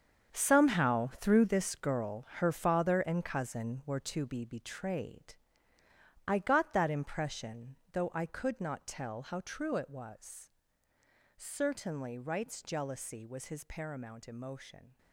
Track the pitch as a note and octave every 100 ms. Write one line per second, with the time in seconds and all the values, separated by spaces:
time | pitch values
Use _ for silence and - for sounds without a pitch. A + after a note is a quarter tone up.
0 | _ _ _ - - C#4 D4 F3+ C3 A#2
1 | B2+ - G3+ A3 A3+ F#3+ - - C#3+ B2+
2 | G#2 G#2+ - - F3 - F3 E3 E3+ F#3
3 | E3+ E3+ - C#3+ B2 A#2+ A2+ B2+ C#3 C3+
4 | - D#3+ C3+ B2+ A#2 A#2+ - - F#3+ F3
5 | - - - - _ _ _ _ _ _
6 | - - - G3+ F#3 C#4+ E4 G3 D#3+ D3
7 | C#3+ - D3+ - A2+ A#2 A#2+ C3+ _ F3+
8 | F3 E3 E3 - C4 A#3+ E3+ C#3 - -
9 | B2 A2 C#3 F3+ - - D#4 A3 C3+ C#3
10 | A2+ G#2+ - - - _ _ _ _ _
11 | _ _ _ _ - - C#4+ C#4 F#3 D3+
12 | B2+ A#2+ B2+ F3 A3+ - - D#3 C#3 C3
13 | - A2+ A2+ C3 - D3+ - - D#3 C#3
14 | A#2 A2+ - A#2 C3 C3+ - - - _
15 | _